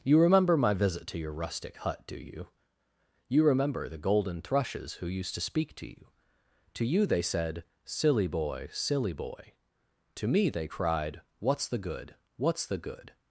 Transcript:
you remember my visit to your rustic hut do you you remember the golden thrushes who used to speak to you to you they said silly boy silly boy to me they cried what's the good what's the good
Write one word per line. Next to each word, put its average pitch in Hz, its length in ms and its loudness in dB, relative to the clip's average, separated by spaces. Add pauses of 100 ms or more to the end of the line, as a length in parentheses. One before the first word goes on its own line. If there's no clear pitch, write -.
you 147 160 6
remember 175 380 6
my 117 160 4
visit 95 340 2
to 87 120 -6
your 78 120 -4
rustic - 460 -6
hut - 300 -4
do - 100 -10
you 71 300 -10 (800)
you 147 160 4
remember 135 440 2
the 78 120 -8
golden 92 420 2
thrushes 120 540 -2
who 90 120 -6
used 92 280 -4
to 95 60 -4
speak - 340 -4
to - 120 -12
you - 200 -18 (680)
to 120 120 -2
you 175 200 2
they 92 160 2
said 82 420 -2 (220)
silly 123 420 2
boy 73 440 -4
silly 127 420 -2
boy 69 400 -10 (640)
to - 120 -4
me 180 220 2
they 80 180 -4
cried 78 540 -2 (180)
what's 135 280 -2
the 123 100 -2
good 87 380 -8 (220)
what's 160 280 -2
the 98 120 -4
good - 360 -10 (160)